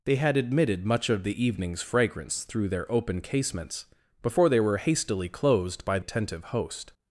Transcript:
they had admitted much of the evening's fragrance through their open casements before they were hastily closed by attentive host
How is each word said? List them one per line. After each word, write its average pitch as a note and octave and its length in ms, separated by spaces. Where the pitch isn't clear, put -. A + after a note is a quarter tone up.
they C#3 100
had C#3+ 220
admitted B2 480
much A#2 240
of G#2 140
the G#2 200
evening's F#2+ 380
fragrance G#2+ 640
through G#2 260
their F2+ 220
open G#2 300
casements - 640
before E3+ 280
they B2 100
were G#2 180
hastily G2 520
closed G2 560
by G2 140
attentive F2+ 460
host - 480